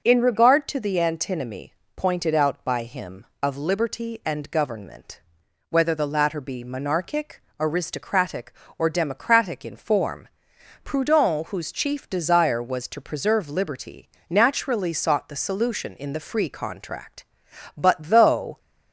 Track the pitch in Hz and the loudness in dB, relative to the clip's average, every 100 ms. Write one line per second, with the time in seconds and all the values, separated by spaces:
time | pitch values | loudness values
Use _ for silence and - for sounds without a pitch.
0 | 233 247 247 220 240 285 - 277 208 185 | 4 4 4 6 6 6 2 -4 -2 0
1 | 165 165 - 175 123 98 69 _ _ - | 0 -2 -4 -4 -4 -8 -12 _ _ -2
2 | 185 180 170 151 143 135 - 123 117 127 | -2 0 2 4 2 0 -4 -4 -4 -10
3 | 92 95 - _ 143 135 156 196 226 - | -10 -12 -18 _ -4 -2 -2 0 -2 -4
4 | 233 226 156 151 143 160 139 110 95 58 | -8 -6 -4 -4 -2 -2 -2 -4 -12 -18
5 | - - _ _ _ _ _ 165 160 156 | -18 -20 _ _ _ _ _ 2 2 0
6 | 147 151 147 151 131 127 123 131 143 160 | 0 2 0 0 -8 -8 -6 -6 -2 -2
7 | 180 302 302 - _ _ 156 170 170 - | -2 -6 -6 -18 _ _ -2 -2 -6 -10
8 | - 196 180 135 - _ - - 160 170 | -2 0 0 -6 -12 _ -20 -2 0 0
9 | 156 135 - 226 196 143 113 107 - 208 | -2 -4 2 2 2 -8 -10 -12 0 0
10 | 127 76 101 _ _ _ - - - 277 | 0 -4 -14 _ _ _ -20 -18 -4 -2
11 | 269 311 220 156 160 185 156 - 285 285 | 2 4 4 0 -4 -6 -6 -6 -4 -4
12 | _ 185 156 175 160 120 120 127 - - | _ -4 2 4 4 0 -2 -6 -6 -12
13 | - 143 208 220 147 151 185 131 - 67 | -8 -4 0 0 0 -4 -4 -6 -12 -16
14 | _ _ _ 180 226 - - 226 180 160 | _ _ _ 4 4 2 -4 -2 -2 -2
15 | - 147 - 143 - 196 240 208 104 95 | 0 0 -2 -10 -6 -2 -2 -2 -8 -8
16 | 143 147 - 226 170 - 113 92 - - | -6 -6 -4 -4 -4 -4 -8 -8 -10 -12
17 | - - _ _ _ - - - 185 - | -12 -20 _ _ _ -20 -18 2 2 2
18 | 151 226 196 117 98 117 _ _ _ | 4 8 8 4 -2 -12 _ _ _